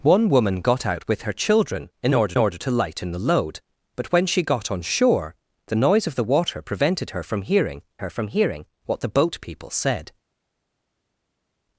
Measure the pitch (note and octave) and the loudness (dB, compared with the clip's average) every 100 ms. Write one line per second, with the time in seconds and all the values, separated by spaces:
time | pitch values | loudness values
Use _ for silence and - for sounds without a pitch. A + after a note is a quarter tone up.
0 | C#3+ G3 A3+ C3+ G#2+ F#2 A#2+ B2+ A2 E2+ | 6 4 6 4 4 0 0 0 -2 -4
1 | - G#2+ A2 - - G#3+ E3+ F#2 - _ | -2 -2 -2 -4 2 2 2 -6 -8 _
2 | B2 C3 G#2 F2 G#2+ F2 - A#2+ F2 - | 0 2 2 2 2 0 -2 0 -2 -4
3 | F2+ F2 A2+ E3+ D#2 - _ _ _ - | -6 -2 0 0 0 -10 _ _ _ -10
4 | - F3 F3+ - D#3+ B2+ - F#2 E2+ - | 0 2 2 0 0 -2 -2 -6 -4 2
5 | B3+ B2+ D#2 - _ _ - A3 C#3+ G#3+ | 4 4 -2 -12 _ _ -2 2 4 2
6 | E3+ C3 A2 C#3+ F3 - - G2 D3 F#3 | 0 -2 2 2 0 -6 -8 -2 0 0
7 | - F2+ - G#2 G#2 G3 G#2+ C#2+ _ _ | -4 -6 -4 -4 0 0 0 -6 _ _
8 | F#2 - G#2 E3 F3+ D2+ - _ - - | -8 -6 -4 0 0 -2 -12 _ -6 -4
9 | A2 C#3 E3+ - - E2 - - C#3 G#2 | 0 0 0 -2 -12 -12 -10 -4 -2 -4
10 | D2+ _ _ _ _ _ _ _ _ _ | -8 _ _ _ _ _ _ _ _ _
11 | _ _ _ _ _ _ _ | _ _ _ _ _ _ _